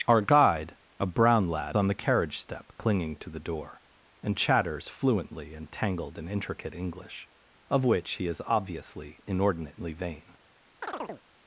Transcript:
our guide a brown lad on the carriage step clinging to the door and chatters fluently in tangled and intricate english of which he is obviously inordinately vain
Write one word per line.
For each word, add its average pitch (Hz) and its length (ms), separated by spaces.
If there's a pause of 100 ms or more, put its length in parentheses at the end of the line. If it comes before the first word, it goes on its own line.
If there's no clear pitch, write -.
our 113 140
guide 101 560 (220)
a 98 60
brown 110 420
lad 78 300
on 101 120
the 98 80
carriage 104 440
step - 380
clinging 90 440
to - 100
the 80 100
door 80 400 (420)
and 101 140
chatters 90 540
fluently 82 640
in 78 140
tangled 85 500
and 80 100
intricate - 460
english 90 560 (400)
of 131 160
which 101 300
he 92 100
is 85 200
obviously 87 800
inordinately 90 680
vain 82 420 (1120)